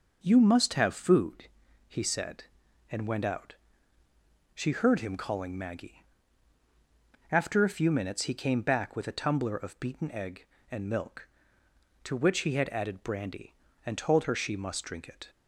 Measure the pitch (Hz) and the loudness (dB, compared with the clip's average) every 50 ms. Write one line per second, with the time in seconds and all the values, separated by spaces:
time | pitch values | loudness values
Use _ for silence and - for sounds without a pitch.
0 | _ _ _ _ - 170 220 254 233 202 226 247 226 - - - 117 98 - - | _ _ _ _ 2 6 8 8 10 8 8 6 4 2 2 2 2 2 2 -4
1 | - - 180 135 92 - - - - - _ _ _ _ - _ _ _ - - | 4 6 6 6 6 0 -8 -14 -20 -20 _ _ _ _ -20 _ _ _ -6 -4
2 | 107 - - 107 92 - - - - _ _ _ _ _ _ _ _ _ - 110 | -2 -2 -2 -2 -6 -8 -10 -16 -20 _ _ _ _ _ _ _ _ _ -8 -6
3 | 107 110 113 107 101 101 92 - - - - _ _ _ _ _ _ _ _ _ | -4 -2 -2 -2 -2 -2 -4 -4 -10 -16 -20 _ _ _ _ _ _ _ _ _
4 | _ _ _ _ _ _ _ _ _ _ _ - - 156 139 - - 247 247 151 | _ _ _ _ _ _ _ _ _ _ _ -4 -2 -2 -2 2 4 2 2 2
5 | 110 104 95 92 - - 107 95 92 90 92 95 95 90 87 85 - - _ - | 0 -6 -6 -6 -4 -4 -4 -4 -4 -6 -6 -6 -8 -8 -10 -12 -14 -18 _ -20
6 | _ _ _ _ _ _ _ _ _ _ _ _ _ _ _ _ _ _ _ _ | _ _ _ _ _ _ _ _ _ _ _ _ _ _ _ _ _ _ _ _
7 | _ _ _ _ _ _ 160 170 170 - - 208 208 196 190 - 156 165 160 127 | _ _ _ _ _ _ 0 0 0 2 2 2 2 2 2 0 2 2 2 2
8 | 95 92 101 - - - 123 - - 139 127 120 104 - 135 120 104 - - 113 | 0 -2 -4 -4 -4 -4 -6 -2 -2 0 0 0 2 0 0 0 -2 -4 -6 -6
9 | - 113 - - - 147 147 143 127 113 107 - - 95 - _ - 123 127 - | -6 -6 -8 -4 -2 0 0 0 0 -2 -4 -6 -8 -10 -10 _ -8 -8 -6 -6
10 | 165 147 127 110 98 95 90 - - _ _ _ _ _ 127 107 98 98 113 107 | -8 -6 -6 -8 -8 -8 -10 -14 -20 _ _ _ _ _ -8 -6 -4 -2 -2 -2
11 | 85 - _ - - _ _ _ _ _ _ _ _ _ _ _ _ _ _ _ | -2 -6 _ -18 -20 _ _ _ _ _ _ _ _ _ _ _ _ _ _ _
12 | _ - 139 123 135 180 185 - - 156 131 139 135 - - 113 104 104 98 95 | _ -6 -4 2 2 2 2 2 -2 0 0 0 -2 -2 -2 -4 -4 -4 -6 -6
13 | _ - 104 98 101 98 - - - - _ _ _ _ _ _ _ 120 110 - | _ -4 -4 -4 -4 -8 -8 -10 -16 -18 _ _ _ _ _ _ _ -8 -8 -4
14 | - - 156 160 - - 120 - - - 107 98 98 95 85 - - - 90 82 | 2 4 4 4 4 2 -2 -2 -2 -4 -4 -4 -4 -6 -6 -6 -8 -8 -10 -10
15 | - - - _ - - _ _ _ | -10 -14 -18 _ -20 -20 _ _ _